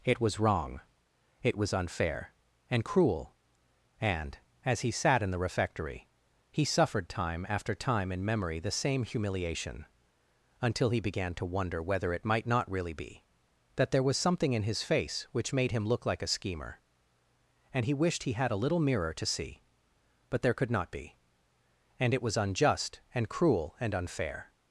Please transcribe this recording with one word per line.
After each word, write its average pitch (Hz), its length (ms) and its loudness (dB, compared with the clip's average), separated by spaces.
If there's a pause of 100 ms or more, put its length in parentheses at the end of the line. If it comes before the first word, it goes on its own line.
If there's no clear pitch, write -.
It 123 160 2
was 110 200 2
wrong; 85 420 2 (600)
it 120 120 2
was 101 200 0
unfair 85 580 -2 (380)
and 117 120 2
cruel; 127 520 2 (640)
and, 80 400 -2 (260)
as 123 160 0
he 123 80 0
sat 127 320 4
in 98 80 0
the 92 80 -2
refectory, 90 720 -4 (440)
he 151 140 0
suffered 127 420 0
time 85 400 -4
after 104 280 -2
time 101 360 -2
in 92 140 -4
memory 95 340 0
the 95 120 -4
same 135 320 0
humiliation 92 840 -4 (760)
until 120 300 2
he 117 100 2
began 92 360 -2
to - 100 -4
wonder 87 380 -2
whether 90 300 0
it 87 120 -6
might 110 220 0
not 120 220 2
really 90 240 -2
be - 320 -12 (500)
that - 160 2
there 135 120 4
was 135 140 2
something 175 360 2
in 110 100 2
his 107 180 -2
face - 520 -2
which 117 200 -2
made 127 180 2
him 110 140 0
look 117 180 2
like 98 200 -2
a 85 40 -4
schemer 76 520 -4 (920)
and 123 140 0
he 143 80 0
wished 160 300 0
he 131 100 0
had 123 180 0
a 101 100 0
little 156 180 2
mirror 113 340 2
to - 120 -6
see. - 360 -6 (680)
But 127 120 -2
there 123 120 2
could 117 180 -2
not 98 200 -2
be; 71 260 -12 (800)
and 127 120 4
it 131 120 0
was 113 120 0
unjust 107 680 2 (120)
and 117 160 -2
cruel 98 500 2
and 110 140 -2
unfair. 87 580 -4 (180)